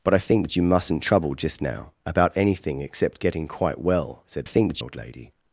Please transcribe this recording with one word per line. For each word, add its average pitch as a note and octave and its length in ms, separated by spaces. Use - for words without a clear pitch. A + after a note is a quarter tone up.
But F#2 120
I - 20
think G2+ 380
you F2+ 80
mustn't F2 400
trouble D#2+ 320
just - 260
now B1 300
about F2+ 300
anything F2+ 460
except - 400
getting E2 260
quite D#2 320
well," E2 460
said - 220
think G2+ 380
old A#1+ 160
lady. A#1 380